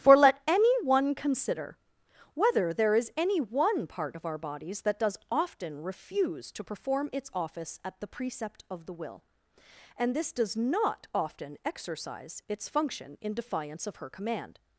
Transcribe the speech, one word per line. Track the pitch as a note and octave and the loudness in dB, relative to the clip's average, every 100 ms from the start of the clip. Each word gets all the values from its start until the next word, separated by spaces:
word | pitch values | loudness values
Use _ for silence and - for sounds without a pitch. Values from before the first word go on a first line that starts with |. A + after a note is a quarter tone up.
For | C#4 C#4 | 10 10
let | C#4 C4+ - | 10 6 0
any | F#4 A4+ B4+ | 4 4 4
one | C#4+ C4 C#4 | 4 2 2
consider, | C#4 D4 C4 - D#3+ D3 - _ _ _ _ - | -2 -2 -2 -2 -4 -6 -14 _ _ _ _ -16
whether | - A4 C#4+ E3+ | 0 2 4 0
there | E3 G#3+ | 2 4
is | G#3+ A3+ | 4 2
any | - F4+ G4 | -2 2 2
one | G#3 A#3+ F4+ F#4+ | 0 2 2 2
part | E3+ - D3 | -4 -4 -6
of | E3 | -4
our | E3 D#3 | -6 -4
bodies | D3+ C#3+ D#3 G3+ | -6 -6 -8 -2
that | G#3 G#3 | -2 2
does | G#3+ G3 _ | 0 -2 _
often | C4 F4 - E3 D3 | -2 -2 -6 -8 -6
refuse | E3 G3 - G4+ D#4+ D3 - | -8 -10 -6 0 0 -2 -10
to | - | -12
perform | G3 G3+ - C4+ D4 | -10 -8 -2 -2 -2
its | - - | -6 -6
office | F#3 D#3+ - E3 - | -4 -4 -6 -10 -10
at | F#3+ - | -12 -8
the | G#3 | -12
precept | - B3+ - G#3+ - - | -6 -6 -6 -8 -10 -12
of | F3 E3 | -10 -10
the | |
will, | E3 D3 G2 _ _ _ _ - - - | -8 -8 -10 _ _ _ _ -20 -20 -20
and | - A#3+ | -2 0
this | B3+ D#4+ | 0 -2
does | - G#3+ A3 | 0 0 0
not | A#3+ F#4 G#4+ - - | 0 2 0 -2 -4
often | G3+ D#3 - C#3+ D3 | -2 -2 -6 -12 -6
exercise | D#4 - - D#3 D3+ G#2 D3 - _ | -8 -6 -8 -8 -8 -10 -12 -16 _
its | G#3 - | -8 -2
function | D4+ D#4 - C3 C#3+ | -2 -2 -6 -14 -10
in | G#3+ | -6
defiance | G#3+ - E3+ D3+ D#3 E3 | -6 -4 -6 -6 -8 -10
of | - | -10
her | C#3 | -14
command. | - G3+ A3 G2+ - _ | -8 -6 -6 -8 -16 _